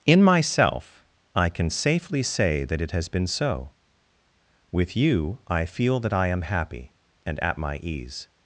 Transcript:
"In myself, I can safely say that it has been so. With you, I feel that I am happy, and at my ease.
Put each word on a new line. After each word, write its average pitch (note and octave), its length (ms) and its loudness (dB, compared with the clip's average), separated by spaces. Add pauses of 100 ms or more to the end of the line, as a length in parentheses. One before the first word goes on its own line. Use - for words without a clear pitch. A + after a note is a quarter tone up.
"In F3 180 8
myself, D3+ 800 2 (320)
I F2 140 4
can E2+ 200 0
safely D3+ 540 -2
say D2+ 420 0
that D2+ 160 -2
it E2 100 -4
has E2+ 160 -2
been F2+ 200 -2
so. D#2+ 420 -4 (1000)
With F2 260 0
you, A2 400 0 (100)
I E2+ 180 0
feel B2 340 0
that A2 140 -2
I F#2 140 2
am F2+ 140 -2
happy, E2 500 -6 (340)
and D#2 140 -4
at E2 180 -4
my D2 200 -6
ease. C#2 500 -10 (180)